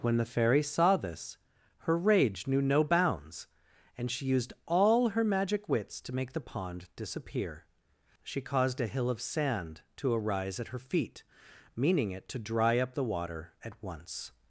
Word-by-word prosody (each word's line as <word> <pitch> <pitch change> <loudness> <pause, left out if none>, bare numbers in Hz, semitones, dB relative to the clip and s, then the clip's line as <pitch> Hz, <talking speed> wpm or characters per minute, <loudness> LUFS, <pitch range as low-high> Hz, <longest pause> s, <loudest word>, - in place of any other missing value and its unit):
When 120 -1 +2
the 115 - +2
Fairy 120 +4 +4
saw 170 +6 +5
this 85 - -8 0.5
her 165 - +3
rage 170 - +4
knew 135 0 +3
no 140 +2 +4
bounds, 150 - +1 0.5
and 120 0 -3
she 125 +3 -3
used 130 -2 +1
all 215 +8 +5
her 225 +1 +1
magic 205 0 0
wits 105 - -1
to 125 - -9
make 130 0 -3
the 160 - -3
pond 90 -6 -8
disappear; - - -6 0.6
she 140 - -5
caused 130 -1 0
a 120 - 0
hill 125 +2 -1
of 115 -2 -5
sand 110 - -2 0.2
to 135 -3 0
arise 100 -4 -1
at 120 - -6
her 125 - -7
feet, 130 - -3 0.5
meaning 140 - +2
it 95 0 -9
to 130 - -5
dry 115 +2 +2
up 125 0 -2
the 135 - 0
water 85 -6 -5
at - - -12
once. - - -8
125 Hz, 175 wpm, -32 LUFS, 110-150 Hz, 0.6 s, saw